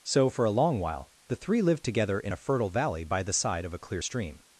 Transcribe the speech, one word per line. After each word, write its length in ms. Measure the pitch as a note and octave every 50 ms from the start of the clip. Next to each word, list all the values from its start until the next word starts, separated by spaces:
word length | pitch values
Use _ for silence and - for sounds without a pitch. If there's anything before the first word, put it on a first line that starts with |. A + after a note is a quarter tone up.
| _
So 260 | - - C#3+ C3 C3
for 140 | - - A#2+
a 120 | G#2+ G#2
long 220 | A#2 D3 F3 D3 G2+
while 320 | F2 E2 D#2 C2+ C2 - _ _ _
the 80 | - B2+
three 260 | - - - A3 A#3+
lived 220 | G3+ E3+ E3 C#3+ -
together 360 | C3 G#2 A#2+ G#2+ G2+ G2 G#2
in 140 | - G2+
a 60 | F2+
fertile 320 | - - - C#3 B2 A2 F#2+
valley 340 | F2 A#2 D3 D3 F2+ D#2+ E2
by 180 | D#2 G2 F#2+
the 120 | F#2+ G2 F#2+
side 320 | - - A#2 F#2 E2+ F2
of 80 | F2 E2
a 60 | E2+
clear 240 | - - G2+ F2
stream. 420 | D#2+ - - B2 G#2 D#2+ - - - _ _